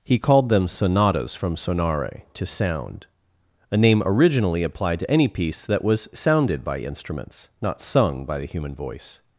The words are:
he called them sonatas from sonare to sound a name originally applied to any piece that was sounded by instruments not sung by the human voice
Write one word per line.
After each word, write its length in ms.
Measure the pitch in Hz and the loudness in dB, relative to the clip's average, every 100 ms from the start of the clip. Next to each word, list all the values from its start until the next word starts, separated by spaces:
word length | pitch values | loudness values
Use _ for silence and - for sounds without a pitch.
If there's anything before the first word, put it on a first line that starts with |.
he 160 | - 123 | 2 0
called 300 | - 139 127 | 6 4 6
them 180 | 104 92 | 2 2
sonatas 680 | - 98 95 104 80 60 | 0 2 4 2 2 -4
from 200 | - 92 | -6 -6
sonare 680 | 82 - 87 85 76 65 - _ | -4 -4 -2 0 -2 -4 -10 _
to 120 | - | -10
sound 600 | 92 - 98 78 52 - - _ _ _ _ _ _ | -8 -2 -2 -4 -8 -14 -18 _ _ _ _ _ _
a 80 | 104 | 4
name 240 | 113 107 | 6 4
originally 580 | 95 101 170 139 98 85 | 4 4 4 4 2 0
applied 360 | 82 - 92 85 | -2 -2 -2 -2
to 100 | - | 0
any 180 | 156 139 | 2 2
piece 380 | - 82 - - | 0 -4 -4 -4
that 180 | 104 | -2
was 240 | 107 110 - | 0 0 -2
sounded 500 | - 160 156 127 73 | -4 2 2 2 -2
by 140 | 60 69 | -4 -6
instruments 720 | 62 76 - 73 - - - _ | -8 -10 -10 -10 -10 -18 -20 _
not 220 | 104 - | -6 -6
sung 420 | - 143 101 67 | 0 2 2 -2
by 160 | 69 73 | -6 -6
the 60 | 71 | -6
human 280 | 90 71 | -8 -8
voice 460 | 67 67 57 - - _ | -8 -10 -10 -16 -18 _